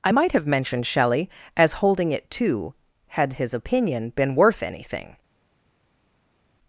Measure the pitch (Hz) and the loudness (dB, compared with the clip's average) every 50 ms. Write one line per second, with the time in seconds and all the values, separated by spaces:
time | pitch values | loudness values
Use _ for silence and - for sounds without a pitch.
0 | - 190 214 262 330 370 - 214 151 147 143 135 131 - 147 123 120 - - 143 | 0 2 2 2 2 2 0 0 0 2 0 0 0 -2 -4 -2 -2 -2 0 2
1 | 123 120 120 139 180 - - - - - _ - 165 156 - - 208 196 196 185 | 2 2 2 0 -2 -6 -12 -20 -20 -8 _ 2 4 4 4 2 2 2 2 2
2 | 180 165 143 - _ _ - - 247 202 131 104 82 95 - _ _ _ _ _ | 0 -2 -2 -4 _ _ -4 -2 0 0 0 -2 -4 -8 -12 _ _ _ _ _
3 | _ _ - - 143 135 131 - 131 117 - 117 _ - 247 254 240 180 131 113 | _ _ -2 -2 -2 -2 -2 -4 -4 -4 -4 -6 _ -2 -2 0 0 0 -2 -4
4 | 113 120 - - 135 135 131 139 185 226 - - - 90 92 - - - - - | -6 -6 -2 -2 -2 0 4 4 4 4 4 0 -8 -10 -10 -12 -12 -10 -10 -10
5 | - - - _ _ _ _ _ _ _ _ _ _ _ _ _ _ _ _ _ | -10 -14 -20 _ _ _ _ _ _ _ _ _ _ _ _ _ _ _ _ _
6 | _ _ _ _ _ _ _ _ _ _ _ _ _ | _ _ _ _ _ _ _ _ _ _ _ _ _